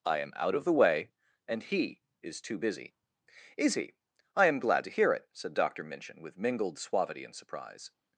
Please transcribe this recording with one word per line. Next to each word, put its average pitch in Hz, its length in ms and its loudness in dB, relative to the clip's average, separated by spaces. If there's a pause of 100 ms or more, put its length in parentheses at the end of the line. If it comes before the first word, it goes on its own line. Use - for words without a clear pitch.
"I 80 120 2
am 73 180 -6
out 92 200 0
of 143 80 -2
the 175 100 2
way 85 380 4 (360)
and 113 140 -2
he 156 400 -4 (220)
is - 180 -12
too - 160 -8
busy." 80 380 -6 (600)
"Is 285 200 0
he? 101 180 -4 (420)
I 190 120 6
am 147 100 4
glad 107 300 2
to - 100 -12
hear 185 180 4
it," - 200 -4
said - 220 -10
Doctor 80 280 2
Minchin, 78 380 -12
with 80 180 -14
mingled 107 400 -2
suavity 78 460 -2
and 55 100 -18
surprise. 58 560 -14 (260)